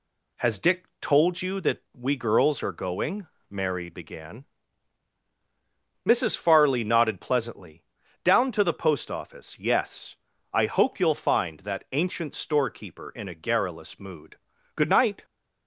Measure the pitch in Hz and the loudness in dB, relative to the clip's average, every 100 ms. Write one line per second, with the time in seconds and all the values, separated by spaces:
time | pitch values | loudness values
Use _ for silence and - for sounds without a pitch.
0 | _ _ _ _ 123 110 175 175 _ _ | _ _ _ _ -2 2 -2 -2 _ _
1 | - 143 170 175 185 196 151 123 _ 120 | 2 4 4 0 -6 -2 -2 -2 _ -8
2 | 123 139 120 113 143 139 104 85 92 90 | -4 -2 2 2 2 0 -6 -4 -4 -2
3 | 127 208 185 _ _ 101 95 90 87 85 | -4 -6 -12 _ _ -4 -2 -2 -6 -12
4 | 78 82 78 110 131 _ _ _ _ _ | -12 -12 -12 -14 -18 _ _ _ _ _
5 | _ _ _ _ _ _ _ _ _ _ | _ _ _ _ _ _ _ _ _ _
6 | 185 240 165 - - 160 147 127 107 117 | 2 2 2 0 4 6 6 2 2 4
7 | 113 98 - 127 113 - 87 78 _ _ | 4 -2 -2 -2 -2 -12 -16 -18 _ _
8 | _ _ 175 196 262 214 180 - 165 143 | _ _ 4 4 4 0 0 2 0 0
9 | - 85 73 71 - - 104 117 - - | -4 -8 -8 -14 -18 -6 0 0 0 -12
10 | - - _ _ _ 107 110 - 247 - | -16 -20 _ _ _ 0 0 2 2 2
11 | 170 147 - 120 90 78 101 98 - 139 | 0 0 0 0 0 -6 -6 -6 -4 -4
12 | 175 - - - - 147 127 - 98 - | -2 -4 -8 -8 -2 0 0 -6 -14 -12
13 | 73 - 98 82 113 117 95 82 80 - | -14 -10 -10 -6 0 0 0 -4 -14 -12
14 | 98 85 78 - _ _ _ - 151 196 | -10 -12 -14 -20 _ _ _ -4 0 2
15 | 247 202 _ _ _ _ | 0 -4 _ _ _ _